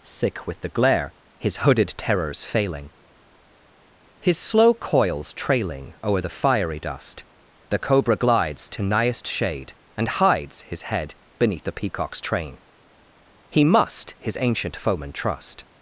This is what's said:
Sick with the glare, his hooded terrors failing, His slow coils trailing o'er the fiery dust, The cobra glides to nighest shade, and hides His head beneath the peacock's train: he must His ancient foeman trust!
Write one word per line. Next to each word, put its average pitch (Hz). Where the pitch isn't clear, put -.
Sick -
with 87
the 85
glare, 117
his -
hooded 113
terrors 85
failing, 82
His 175
slow 226
coils 92
trailing 82
o'er 98
the 87
fiery 95
dust, -
The 104
cobra 135
glides 95
to -
nighest 113
shade, 80
and 113
hides 120
His -
head 80
beneath 101
the -
peacock's -
train: 78
he 151
must -
His -
ancient 117
foeman 73
trust! -